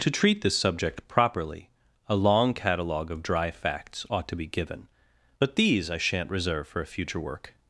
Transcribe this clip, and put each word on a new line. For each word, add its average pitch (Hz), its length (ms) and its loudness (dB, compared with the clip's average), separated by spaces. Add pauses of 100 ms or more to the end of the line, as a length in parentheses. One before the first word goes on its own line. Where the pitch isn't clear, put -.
To - 80 2
treat 208 320 4
this - 160 2
subject 87 500 -2
properly, 85 600 0 (380)
a 107 80 2
long 107 400 4
catalogue 85 560 -2
of 82 100 -6
dry 85 300 0
facts - 580 -6
ought 92 200 -4
to 90 80 -6
be 82 100 -6
given; - 400 -6 (500)
but - 180 0
these 120 340 4
I 85 60 -2
shan't 87 340 -2
reserve 85 380 -2
for 85 140 -6
a 76 40 -6
future - 320 -6
work. 67 360 -10 (160)